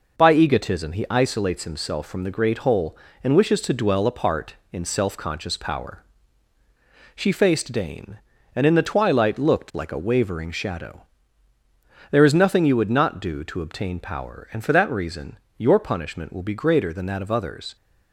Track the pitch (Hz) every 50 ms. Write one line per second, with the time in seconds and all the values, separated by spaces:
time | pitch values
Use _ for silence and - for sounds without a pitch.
0 | _ _ _ - 165 165 156 156 160 147 127 107 - - 98 85 80 76 82 104
1 | 117 - 117 123 131 - - 113 101 92 87 - - 90 78 73 - - 87 76
2 | 73 - - 95 92 98 95 - 113 110 113 - - 135 117 98 82 76 - -
3 | - - _ _ - 131 139 180 220 - 143 127 - - 143 120 113 101 95 98
4 | 101 120 - - - 101 80 78 - - - _ _ _ - 92 85 - - -
5 | 98 98 - - - - 76 76 - 87 - - - - 78 67 - - - -
6 | _ _ _ _ _ _ _ _ _ _ _ _ _ _ _ _ _ _ _ _
7 | - - _ - - 196 180 - 208 190 160 - - - 120 120 92 73 73 -
8 | - - 101 - _ _ _ _ _ _ _ 120 135 151 165 160 - - - 196
9 | 220 196 143 123 110 107 101 - 135 156 135 - - - - 80 80 - - 73
10 | 85 107 123 127 117 98 87 80 80 85 85 - - 104 87 85 - 53 - -
11 | - _ _ _ _ _ _ _ _ _ _ _ _ _ _ _ _ _ _ -
12 | - _ - 143 151 147 139 170 190 185 - 190 165 143 131 117 107 98 117 135
13 | 156 - - 98 98 90 76 71 82 - - 92 82 76 - - 107 90 90 85
14 | - - 80 69 64 60 60 - - - - 113 - - 147 170 196 - 127 101
15 | 87 82 80 80 69 - - - _ _ _ _ 107 127 185 214 - - 113 87
16 | 78 - - 85 80 - 87 92 90 104 104 101 - 156 170 143 98 85 80 95
17 | 90 92 98 95 98 98 113 120 92 71 - - - - - _ _ _ _ _
18 | _ _